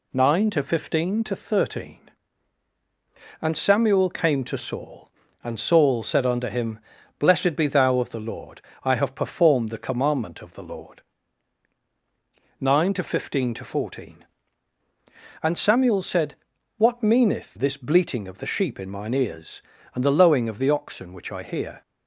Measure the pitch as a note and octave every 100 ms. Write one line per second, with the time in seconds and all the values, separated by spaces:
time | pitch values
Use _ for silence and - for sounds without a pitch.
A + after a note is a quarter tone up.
0 | _ C3 C3 F3 G#3+ D3+ C3 E3 - D#3+
1 | F3 G#3+ A3 G3 - G3+ D3+ - D#2+ E2+
2 | _ _ _ _ _ _ _ _ _ _
3 | _ _ - - E3 D#3+ - G#3 A3+ F#3+
4 | F#3 - E3+ C#3+ B2+ C3 - G2 - -
5 | - _ _ _ A#2+ A2+ - E3 D3 A#2+
6 | G#2 D3 B2+ B2 A#2+ A#2 A#2 A2 _ -
7 | _ _ D3+ E3+ F3 D3 D3 C#3+ C3 B2+
8 | A#2 A2+ A2 F#2 D2+ - - - C3 B2
9 | C3 - B2+ - E3 C3 A2 A2 - B2
10 | C#3+ C#3+ F#2+ F2 F#2+ - F2 E2 D#2+ -
11 | _ _ _ _ _ _ _ _ _ _
12 | _ _ _ _ _ _ C3 C#3+ F3+ F#3+
13 | - D#3+ - C#3+ B2+ A2+ A#2+ D3 G#2+ -
14 | E2+ D#2 _ _ _ _ _ _ _ _
15 | _ _ - - D#3+ E3+ - A#3+ B3+ G3
16 | - F3 D3 - _ _ _ _ A3+ A#3
17 | G#3+ A#3+ A3+ G2+ - - C#3 - B2 E3+
18 | F3 A#2 F#2+ F#2+ G#2 - F3+ - F#2+ G2
19 | G#2+ C3 A2 D#2+ E2 - _ _ - -
20 | C3+ D3 F3+ C#3 A2+ G#2+ C3+ D3 - -
21 | F2+ F#2 - F#2+ F#2+ E3 F2 E2 _ _